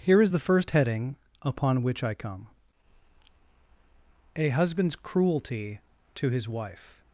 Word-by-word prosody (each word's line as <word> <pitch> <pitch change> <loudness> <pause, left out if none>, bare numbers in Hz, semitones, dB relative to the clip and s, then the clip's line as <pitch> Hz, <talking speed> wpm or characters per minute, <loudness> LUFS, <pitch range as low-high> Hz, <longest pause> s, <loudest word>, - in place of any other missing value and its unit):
Here 185 +2 +7
is 215 -4 +5
the 175 - +2
first 185 +5 +2
heading 130 -2 +1 0.2
upon 130 -2 0
which 125 0 -1
I 110 - -1
come. 105 -1 -11 1.9
'A 155 -1 +2
husband's 170 +3 +1
cruelty 125 - -2 0.3
to 140 - -1
his 125 -3 -2
wife. 110 -5 -10
130 Hz, 125 wpm, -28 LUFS, 115-170 Hz, 1.9 s, Here